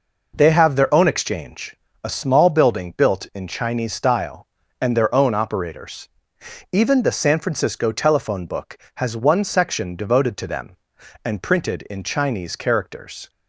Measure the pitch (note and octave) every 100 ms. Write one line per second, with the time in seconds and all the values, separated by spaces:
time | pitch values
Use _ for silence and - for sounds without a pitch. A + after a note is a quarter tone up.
0 | _ _ _ - D3+ D#3+ D#3+ C3+ C3+ D#3
1 | F3+ - - F#2 D2 - - _ _ _
2 | G#2+ - C3+ C3+ F3 D#3 C3+ G2+ F2+ -
3 | C3+ F#2+ - G2 F#2 - A#2 A#2+ A2+ -
4 | C3 A#2+ D#2+ C2 _ _ _ _ B2+ A#2
5 | A2 C3 C3+ G#2+ A2 G2+ E2+ D2 - -
6 | - _ _ _ - - - F#3+ A3+ C4+
7 | E3 - D3+ D#3 - D3+ A#2+ - A2+ G#2+
8 | D3+ D3 - F#2+ F2 D#2 - - _ -
9 | B2+ A2+ B2+ F3+ G3+ - F3 - F#2 F2
10 | G2+ B2+ C3 G2+ F2+ D2 A#1 _ _ _
11 | - - A#2+ G#2 - F3+ A#2 E2+ - G2
12 | F#2 D3+ C#3+ G#2+ E2+ - B2 A2+ F#2 -
13 | - - - _